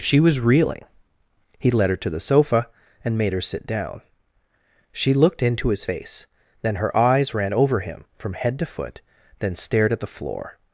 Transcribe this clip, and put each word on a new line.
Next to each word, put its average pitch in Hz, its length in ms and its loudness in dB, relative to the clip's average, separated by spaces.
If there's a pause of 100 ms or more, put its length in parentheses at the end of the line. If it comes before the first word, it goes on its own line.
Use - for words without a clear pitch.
She - 180 2
was 160 200 4
reeling. 123 420 2 (760)
He 127 100 2
led 107 220 2
her 92 60 2
to - 120 -6
the 80 100 -4
sofa, 139 480 2 (380)
and 113 120 0
made 104 160 0
her 92 80 -2
sit - 260 -8
down. 98 340 -6 (920)
She - 220 0
looked 143 300 4
into 120 260 0
his 104 160 -2
face, - 440 -8 (340)
then 107 160 -2
her 101 180 -2
eyes 127 400 2
ran 101 180 -2
over 123 280 2
him 90 240 -12 (140)
from 95 160 -8
head 123 240 -4
to 170 80 -2
foot, - 340 -10 (380)
then 92 160 -4
stared 107 380 0
at 110 100 -4
the - 140 -10
floor. 52 440 -10 (140)